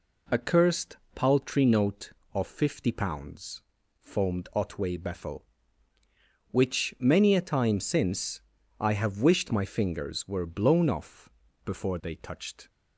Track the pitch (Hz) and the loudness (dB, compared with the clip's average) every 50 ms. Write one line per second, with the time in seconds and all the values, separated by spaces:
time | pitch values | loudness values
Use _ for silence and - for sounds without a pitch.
0 | _ _ _ _ _ - 127 117 - - - 170 170 175 170 - - _ - _ | _ _ _ _ _ -4 -4 -2 -2 2 4 4 4 4 2 -2 -8 _ -16 _
1 | _ _ _ - 131 135 139 139 - - - 143 135 123 113 107 101 101 101 _ | _ _ _ 0 2 2 2 2 0 -2 0 2 4 4 4 4 2 0 -2 _
2 | - - - _ _ _ _ 98 95 - - - 147 147 - - - - - - | -18 -20 -20 _ _ _ _ -6 -6 -6 -2 -2 -2 -2 -2 -2 -4 -4 -2 -2
3 | 110 92 76 73 71 76 82 - - - - - _ _ _ _ _ _ _ _ | -4 -4 -4 -6 -10 -14 -14 -14 -16 -16 -16 -18 _ _ _ _ _ _ _ _
4 | _ - - 107 98 92 90 90 87 - - 107 95 - - - 98 90 90 85 | _ -6 -2 -2 -2 0 -2 -4 -6 -4 -4 -6 -6 -4 -6 -6 -4 -4 -4 -6
5 | 85 90 85 - - 80 71 67 _ _ _ _ _ _ _ _ _ _ _ _ | -6 -8 -10 -8 -10 -10 -12 -12 _ _ _ _ _ _ _ _ _ _ _ _
6 | _ _ _ _ _ _ _ _ _ _ - 123 131 127 - - - - - _ | _ _ _ _ _ _ _ _ _ _ 2 2 2 2 0 -6 -6 -6 -6 _
7 | 127 123 151 196 208 208 196 185 185 - 156 135 120 113 104 98 - - - 165 | 4 4 6 6 6 6 4 4 2 0 0 2 2 2 2 0 0 0 0 0
8 | 113 87 98 - - - - - _ _ _ _ _ _ _ _ 104 107 107 98 | 0 0 -2 -4 -6 -10 -12 -14 _ _ _ _ _ _ _ _ -2 -2 0 0
9 | 113 107 98 101 117 160 185 - - - 117 101 98 - - - 104 92 82 76 | -2 -4 -2 2 2 4 4 2 0 -2 -2 -2 -2 -2 -2 -2 -2 -2 -2 -4
10 | 73 73 80 - - - 98 92 87 82 82 101 104 127 165 175 170 147 95 76 | -6 -8 -8 -10 -8 -6 -4 -6 -6 -6 -4 0 2 4 4 4 2 0 -2 -4
11 | - - - - - - _ _ _ _ _ _ _ - 95 - - 98 92 85 | -8 -14 -20 -20 -20 -20 _ _ _ _ _ _ _ -10 -8 -4 -4 -4 -4 -4
12 | - 87 80 - - - 80 _ - - - - - _ _ _ _ _ _ | -6 -8 -10 -10 -12 -14 -14 _ -12 -16 -16 -18 -20 _ _ _ _ _ _